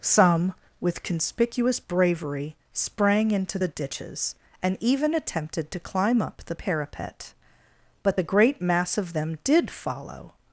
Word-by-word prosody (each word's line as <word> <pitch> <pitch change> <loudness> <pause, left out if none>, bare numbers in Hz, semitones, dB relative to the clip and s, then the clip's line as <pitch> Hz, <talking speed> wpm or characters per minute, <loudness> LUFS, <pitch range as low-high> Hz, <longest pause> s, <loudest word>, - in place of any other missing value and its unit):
Some, 180 -2 +5 0.2
with 175 -1 -2
conspicuous 235 +8 +1
bravery, 160 -5 0 0.2
sprang 210 +1 +2
into 195 -1 -1
the 185 -1 0
ditches, 145 -3 -5 0.3
and 185 +1 +1
even 275 +6 +2
attempted 160 - -3
to 180 - -5
climb 210 +7 +1
up - - -7
the 170 - -6
parapet; 160 -4 -5 0.7
but 195 -2 +1
the 185 - +1
great 215 - +4
mass 180 +1 +1
of 180 -5 -2
them 155 0 -3
did 320 +5 +4
follow. - - -9
185 Hz, 135 wpm, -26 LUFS, 165-215 Hz, 0.7 s, Some